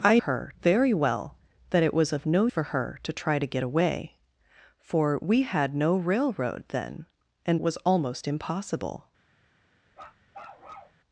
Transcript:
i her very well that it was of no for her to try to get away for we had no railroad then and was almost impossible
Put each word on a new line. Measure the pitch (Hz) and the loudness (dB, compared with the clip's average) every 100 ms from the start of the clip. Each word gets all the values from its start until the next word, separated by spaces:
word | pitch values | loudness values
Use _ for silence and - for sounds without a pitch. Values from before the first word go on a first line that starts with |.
i | 202 233 | 6 4
her | 160 123 131 - | 4 -4 -6 0
very | 170 202 269 | 2 4 2
well | 190 135 117 - - _ _ - | 2 2 0 -6 -16 _ _ 0
that | 175 | 2
it | 160 | 4
was | 160 156 | 2 0
of | 147 151 | 0 0
no | 175 233 | 2 2
for | 170 | 0
her | 147 139 120 127 | -2 -2 -4 -6
to | - | -10
try | - - 147 | -6 -2 -2
to | 143 | -2
get | 131 | -2
away | 131 151 180 - 151 _ _ _ _ - - _ | -2 0 0 -2 -8 _ _ _ _ -20 -20 _
for | _ 165 151 147 | _ 0 2 0
we | 165 240 | 2 2
had | 262 175 139 143 | 2 0 0 2
no | 156 190 | 2 2
railroad | 170 208 285 196 123 - - | 0 0 0 -2 -4 -4 -6
then | 131 60 67 156 _ _ _ - | -6 -6 -10 -16 _ _ _ -2
and | 170 | 0
was | 165 160 | 0 -2
almost | 180 185 135 127 - | 0 2 0 -4 -6
impossible | 147 - 170 - 147 87 - _ _ _ _ _ _ _ _ _ - - _ _ - 1077 - - 1077 - _ _ | -6 -4 -6 -4 -6 -6 -10 _ _ _ _ _ _ _ _ _ -20 -20 _ _ -20 -20 -20 -20 -20 -20 _ _